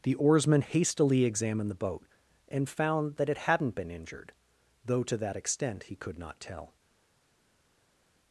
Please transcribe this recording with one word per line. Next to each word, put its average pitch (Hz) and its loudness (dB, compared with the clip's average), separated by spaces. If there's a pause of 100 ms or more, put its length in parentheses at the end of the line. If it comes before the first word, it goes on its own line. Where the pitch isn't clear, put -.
The 131 0
oarsman 147 6
hastily 139 2
examined 110 -2
the 101 -6
boat, 95 -6 (400)
and 139 -2
found 156 -2
that 143 0
it 147 0
hadn't 165 2
been 87 -6
injured, - -14 (520)
though 123 0
to 120 -2
that 101 -4
extent 101 -4
he 95 -12
could 87 -10
not 82 -12
tell. - -14 (1600)